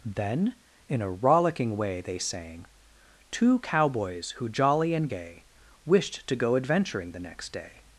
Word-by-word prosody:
Then 120 - -2 0.3
in 135 -7 -2
a 100 -2 -4
rollicking 130 - +3
way 95 -4 -3
they 90 0 -7
sang: 85 -2 -6 0.6
"Two 250 +2 +4
cowboys 115 - -1
who 120 - -7
jolly 140 +8 +3
and 155 -2 -1
gay 85 -6 -11 0.4
Wished 190 +4 +2
to 135 - 0
go 120 0 +1
adventuring 130 - -1
the 90 - -13
next 90 -2 -11
day. - - -12
120 Hz, 150 wpm, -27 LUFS, -, 0.6 s, Two